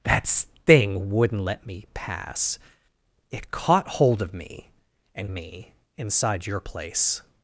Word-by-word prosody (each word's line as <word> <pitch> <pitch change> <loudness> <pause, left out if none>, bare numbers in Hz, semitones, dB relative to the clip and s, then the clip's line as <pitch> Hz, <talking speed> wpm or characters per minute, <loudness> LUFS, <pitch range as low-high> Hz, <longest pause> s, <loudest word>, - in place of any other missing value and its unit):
"That - - +2 0.4
thing 100 - +6
wouldn't 110 -2 +1
let 100 +3 -6
me 95 +1 -13
pass. - - -4 0.7
It - - -12
caught 180 +3 +2
hold 125 -7 +3
of 100 - -6
me 85 - -15 0.4
and 100 +1 -9
me 85 -4 -13 0.2
inside 105 -3 -1
your 100 -2 -5
place." - - -1
100 Hz, 130 wpm, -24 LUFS, 95-115 Hz, 0.7 s, thing